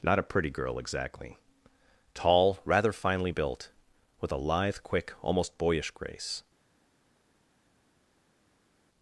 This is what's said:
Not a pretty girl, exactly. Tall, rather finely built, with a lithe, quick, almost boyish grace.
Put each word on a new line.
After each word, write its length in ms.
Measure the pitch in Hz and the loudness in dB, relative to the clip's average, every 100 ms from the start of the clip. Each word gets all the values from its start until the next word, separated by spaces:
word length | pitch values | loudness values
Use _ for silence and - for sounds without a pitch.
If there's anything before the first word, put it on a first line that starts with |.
Not 160 | 82 98 | 4 2
a 40 | |
pretty 260 | - 101 78 | 2 -2 -2
girl, 300 | 67 64 62 | -4 -6 -6
exactly. 580 | 64 67 65 - 62 - _ _ _ _ _ _ _ | -6 -6 -6 -10 -18 -18 _ _ _ _ _ _ _
Tall, 460 | - 85 90 95 98 | 0 4 6 6 2
rather 280 | - 92 107 | 2 2 2
finely 380 | 98 95 92 92 | 0 0 0 0
built, 420 | 82 71 62 - _ _ _ _ _ | -2 -4 -4 -12 _ _ _ _ _
with 120 | 80 | -6
a 40 | 71 | -4
lithe, 400 | 73 82 98 - | 0 0 0 -4
quick, 300 | - 90 - - | -4 -4 -4 -8
almost 360 | - 90 85 - | -2 0 -2 -2
boyish 340 | 85 82 - | 0 0 -2
grace. 540 | - - - - - _ _ _ _ _ _ _ _ _ _ _ _ _ _ _ _ _ _ _ _ _ _ _ _ _ _ | -10 -14 -10 -10 -10 _ _ _ _ _ _ _ _ _ _ _ _ _ _ _ _ _ _ _ _ _ _ _ _ _ _